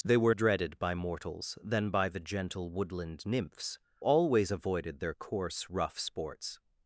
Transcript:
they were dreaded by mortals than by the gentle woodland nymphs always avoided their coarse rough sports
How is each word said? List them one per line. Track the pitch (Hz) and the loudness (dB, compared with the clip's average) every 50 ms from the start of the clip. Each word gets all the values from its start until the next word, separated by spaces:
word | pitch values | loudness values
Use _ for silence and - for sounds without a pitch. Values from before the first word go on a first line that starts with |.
| - | 4
they | - 120 | 6 4
were | 120 113 117 | 6 6 4
dreaded | 110 101 113 110 101 90 90 78 80 _ | 4 6 4 4 4 4 0 -4 -2 _
by | 95 87 87 | -2 -2 -2
mortals | 87 87 87 85 82 - 87 82 85 87 - - - | -2 -2 -4 -4 -4 -6 -8 -8 -8 -10 -10 -12 -12
than | - 110 117 107 104 104 | -4 -2 0 0 0 2
by | 90 98 95 | 2 2 2
the | 92 85 95 | 0 -2 -6
gentle | 82 - 101 98 95 87 - 95 90 87 | -8 -4 -4 -4 -4 -4 -6 -6 -6 -4
woodland | 85 95 101 82 90 87 85 80 80 - - | -2 -4 -4 -2 -4 -6 -6 -6 -8 -8 -4
nymphs | 101 117 131 92 76 _ - - - - - _ _ _ _ | -2 -2 -2 -2 -4 _ -12 -10 -10 -10 -12 _ _ _ _
always | - 123 143 160 175 160 127 110 101 85 | 2 4 6 6 6 6 6 4 4 4
avoided | 101 87 - 95 92 87 76 82 73 71 | 0 -2 0 -2 -2 0 -2 -4 -8 -4
their | - 82 | -6 -6
coarse | 76 _ - - 110 101 92 82 - - - - | -6 _ -8 -6 -4 -2 -2 -4 -4 -8 -8 -4
rough | 87 92 82 78 - - | -2 -2 -2 -2 -2 -8
sports | - - _ 90 80 76 - _ - - - - _ _ _ _ _ | -10 -8 _ -6 -6 -6 -8 _ -12 -12 -12 -14 _ _ _ _ _